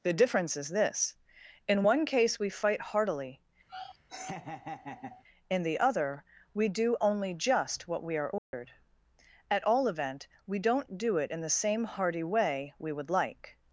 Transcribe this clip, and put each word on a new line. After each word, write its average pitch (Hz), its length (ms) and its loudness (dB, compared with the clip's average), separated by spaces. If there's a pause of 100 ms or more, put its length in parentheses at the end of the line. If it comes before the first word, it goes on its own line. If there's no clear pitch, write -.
The 180 100 2
difference 185 440 2
is 143 120 -6
this, - 460 0 (520)
in 202 180 2
one 254 220 6
case 226 340 2
we 202 100 0
fight 208 320 0
heartily, 147 600 -2 (2000)
in 185 140 0
the 165 180 0
other 151 440 2 (320)
we 214 140 2
do 226 300 2
only 202 360 0
just 180 520 0
what 170 140 -4
we 165 160 -2
are 147 140 -2
ordered; 127 420 -8 (800)
at 202 140 0
all 247 240 4
event 139 400 -4 (180)
we 202 140 -2
don't 233 360 0
do 214 200 0
it 147 140 0
in 165 100 -4
the 160 80 -4
same 214 340 0
hearty 175 400 -2
way 165 560 0
we 156 140 -6
would 147 180 -6
like." 170 460 -2 (160)